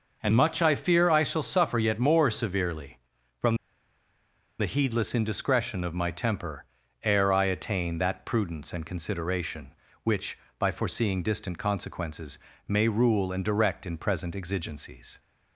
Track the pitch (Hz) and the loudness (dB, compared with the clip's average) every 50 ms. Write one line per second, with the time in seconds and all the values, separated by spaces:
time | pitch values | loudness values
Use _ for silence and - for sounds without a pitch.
0 | _ _ _ _ - 107 110 117 143 160 - - 175 156 147 127 - 180 170 170 | _ _ _ _ 2 4 6 6 4 4 2 2 2 2 2 2 2 2 4 4
1 | 175 175 160 156 156 - - 160 143 - - 185 170 - - 117 110 110 107 104 | 6 6 4 4 2 2 0 -2 -2 2 2 2 2 4 2 2 2 2 2 2
2 | 123 143 160 165 151 123 110 - 117 98 92 98 90 87 80 78 71 71 - _ | 2 4 4 4 4 2 2 0 -2 -2 0 0 0 0 -2 -6 -8 -12 -16 _
3 | _ _ _ _ _ _ _ _ - 120 113 110 _ _ _ _ _ _ _ _ | _ _ _ _ _ _ _ _ 0 0 0 0 _ _ _ _ _ _ _ _
4 | _ _ _ _ _ _ _ _ _ _ _ - 104 90 - 143 139 127 113 117 | _ _ _ _ _ _ _ _ _ _ _ -2 -2 0 2 0 0 2 2 0
5 | 107 - - 120 110 107 104 - - - 135 120 - - - 92 90 87 80 90 | 0 2 0 0 0 0 -2 -2 0 2 2 2 0 -2 -4 -4 -4 -2 -2 -2
6 | 87 87 85 - - 117 104 90 - 80 73 71 - _ _ _ _ _ _ _ | -2 -2 -2 -2 -2 -2 -2 -2 -4 -8 -8 -10 -16 _ _ _ _ _ _ _
7 | - 107 104 101 98 98 95 95 98 98 92 90 - - 104 92 87 85 85 82 | 0 2 2 4 4 4 4 2 2 0 -2 -4 -4 -4 -2 -2 -2 -2 -2 0
8 | 90 92 98 - _ - - 113 101 85 82 76 73 - - 87 82 - 95 87 | 0 -2 -2 -6 _ -2 -2 -2 0 -2 -4 -8 -6 -6 -6 -6 -6 -6 -6 -4
9 | - - 101 85 82 87 92 90 85 - - 78 73 69 _ _ _ _ _ _ | -4 -4 -4 -4 -2 -2 -2 -2 -4 -6 -8 -10 -12 -14 _ _ _ _ _ _
10 | _ 113 107 95 - - - _ _ _ _ _ 101 95 92 - 113 98 - - | _ -2 0 0 -2 -8 -10 _ _ _ _ _ -2 -2 0 0 -4 -2 0 0
11 | 117 104 95 92 87 107 104 - - 95 87 - - 107 101 95 - 95 - - | 0 0 0 0 0 0 -2 -2 -4 -6 -8 -4 -2 -2 -2 -2 -4 -8 -6 -6
12 | 85 82 80 - 80 71 - - - - - _ _ - 101 104 110 113 104 110 | -6 -6 -6 -8 -8 -10 -10 -14 -16 -20 -20 _ _ -2 0 2 2 2 2 2
13 | 123 120 110 104 95 92 92 92 92 107 104 104 110 98 87 - - 90 85 80 | 2 4 4 2 0 0 -2 -2 -2 0 2 2 2 2 0 -2 -8 -8 -8 -2
14 | - 107 95 85 - 87 85 98 92 82 98 90 76 76 76 73 - - 67 64 | 0 0 0 0 -2 -4 -6 -6 -4 -2 -2 -2 -4 -6 -6 -8 -8 -10 -10 -14
15 | - - - - _ _ _ _ _ _ _ | -14 -16 -16 -16 _ _ _ _ _ _ _